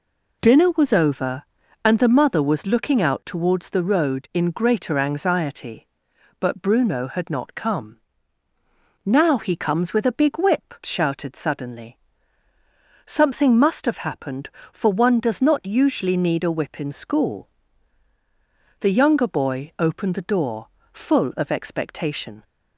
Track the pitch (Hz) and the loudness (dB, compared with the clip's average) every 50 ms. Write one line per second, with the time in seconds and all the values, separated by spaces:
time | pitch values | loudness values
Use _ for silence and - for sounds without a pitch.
0 | _ _ _ _ _ _ _ _ - 220 262 294 349 359 330 - 294 - 226 175 | _ _ _ _ _ _ _ _ 4 6 6 8 6 4 4 2 2 2 4 2
1 | 160 147 139 - 135 131 127 143 _ _ _ _ _ _ _ _ _ 214 226 208 | 2 2 0 -2 -4 -6 -6 -8 _ _ _ _ _ _ _ _ _ 2 4 4
2 | 254 226 240 277 302 277 - 160 143 139 151 147 - 196 226 226 - - 285 233 | 4 4 6 4 4 4 2 2 2 2 0 0 0 -2 -2 -2 0 0 0 2
3 | 180 143 135 - _ - - 170 165 180 185 185 - - - 190 170 180 208 180 | 2 0 0 -2 _ -8 -6 -2 0 0 0 0 -4 -4 -4 -2 0 0 0 0
4 | 151 135 135 131 - _ _ 175 170 175 165 - 220 240 247 - - - 156 139 | 0 0 -2 -6 -8 _ _ 0 0 0 -2 0 0 0 0 0 -2 -2 -2 0
5 | 139 143 147 143 - 185 175 180 165 143 - - - 120 110 - _ _ _ _ | 0 0 -2 -2 -2 -2 0 0 -2 -4 -6 -10 -12 -12 -14 -16 _ _ _ _
6 | _ _ _ _ _ _ _ _ - 175 - 175 - 190 214 247 254 214 143 123 | _ _ _ _ _ _ _ _ -4 -4 -4 -2 0 2 2 2 2 0 0 -2
7 | 127 131 - 180 175 - 160 131 - - _ - - 226 202 147 110 107 - _ | -4 -4 -6 -8 -6 -4 -6 -6 -6 -8 _ -6 -4 -4 -4 -4 -6 -10 -20 _
8 | _ _ _ _ _ _ _ _ _ _ _ _ _ _ _ _ _ _ _ _ | _ _ _ _ _ _ _ _ _ _ _ _ _ _ _ _ _ _ _ _
9 | _ 196 220 285 330 339 285 220 - - 175 - - - 151 165 180 170 - 214 | _ 2 2 4 4 4 2 0 0 -4 -4 -2 -2 -2 0 0 -2 0 -2 -2
10 | - - 247 - 202 196 - - 370 392 339 - _ _ - - - - - - | -2 -2 0 0 0 0 0 0 2 2 2 0 _ _ -20 -12 -10 -8 -2 0
11 | 165 143 139 - - 127 - - - 160 143 - 135 120 120 117 117 113 - _ | 0 -2 -2 -6 -10 -12 -12 -6 -4 -4 -4 -4 -6 -10 -10 -12 -14 -18 -20 _
12 | _ _ _ _ _ _ _ _ _ _ _ _ _ _ _ _ _ _ _ _ | _ _ _ _ _ _ _ _ _ _ _ _ _ _ _ _ _ _ _ _
13 | _ - - - 302 285 247 - 294 262 233 226 269 320 330 - - 262 196 - | _ -6 2 2 2 2 4 2 4 4 6 6 4 2 0 -2 -4 -4 -6 -4
14 | - 160 - _ - 147 131 131 143 - _ - - - _ - - 220 190 196 | -8 -8 -8 _ -10 -10 -10 -10 -10 -12 _ -20 -20 -20 _ 0 0 0 2 4
15 | 240 247 247 233 - 233 214 - 262 294 311 - - 190 208 247 277 277 - - | 2 4 4 2 2 0 0 2 2 2 2 0 -2 -2 0 2 2 2 0 -2
16 | 185 180 185 180 180 170 165 165 175 170 165 160 147 - - - 147 143 139 - | -2 -2 0 0 0 0 0 0 0 -2 -2 -2 -4 -6 -6 -8 -8 -8 -6 -8
17 | - - 294 311 277 151 107 98 - _ _ _ _ _ _ _ _ _ _ _ | -6 -2 -2 -2 0 -2 -4 -10 -14 _ _ _ _ _ _ _ _ _ _ _
18 | _ _ _ _ _ _ _ _ _ _ _ _ _ _ _ _ - 196 190 233 | _ _ _ _ _ _ _ _ _ _ _ _ _ _ _ _ -2 0 2 4
19 | 269 302 311 277 262 202 - 151 135 135 131 131 143 160 _ - 170 160 160 - | 4 4 4 2 0 0 0 -2 0 0 -2 -4 -8 -12 _ -2 -2 -2 0 -2
20 | - 190 180 196 180 - 208 185 147 123 110 110 110 _ _ _ _ _ _ - | -4 -4 -4 -4 -4 -2 -2 0 0 -2 -4 -8 -12 _ _ _ _ _ _ -20
21 | - - 311 254 156 123 - - 151 - 151 - - - - 139 135 - - - | -2 0 2 2 2 0 -2 -4 -4 -2 -4 -4 -4 -8 -6 -6 -8 -8 -8 -6
22 | 175 151 143 - - - 104 107 _ _ _ _ _ _ _ | -6 -6 -6 -6 -12 -12 -16 -20 _ _ _ _ _ _ _